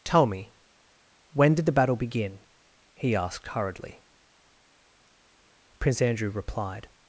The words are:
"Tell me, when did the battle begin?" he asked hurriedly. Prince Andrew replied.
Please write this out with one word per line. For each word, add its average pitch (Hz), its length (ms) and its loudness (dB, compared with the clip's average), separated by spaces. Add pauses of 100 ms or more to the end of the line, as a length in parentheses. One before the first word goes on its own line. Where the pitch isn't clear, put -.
"Tell 165 220 6
me, 98 280 -6 (800)
when 147 220 6
did 160 120 0
the 160 60 4
battle 131 240 2
begin?" 117 440 -6 (540)
he 120 220 -2
asked 90 320 -6
hurriedly. - 560 -8 (1700)
Prince 131 240 0
Andrew 110 280 -2
replied. 101 600 -8 (180)